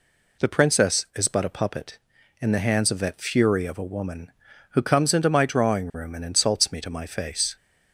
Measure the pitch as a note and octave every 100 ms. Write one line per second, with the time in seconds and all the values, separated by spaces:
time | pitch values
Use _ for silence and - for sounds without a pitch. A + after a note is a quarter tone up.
0 | _ _ _ _ E3+ - D3 - G2 -
1 | - - G2 G2+ F#2 - G#2+ - - -
2 | _ _ _ _ A#2 G#2 A2+ G#2+ G#2 F#2+
3 | F#2 - - B2+ A2+ G2 F2+ E2+ F#2 G2
4 | F#2+ E2+ E2+ _ _ - _ C3 - C#3+
5 | D3+ E3+ D#3+ D3+ C3+ C3 A2+ G#2 F2+ E2
6 | E2 E2+ E2+ F2 A2 G#2 - E2 F2+ E2+
7 | D#2+ - D#2+ D2+ - - _ _ _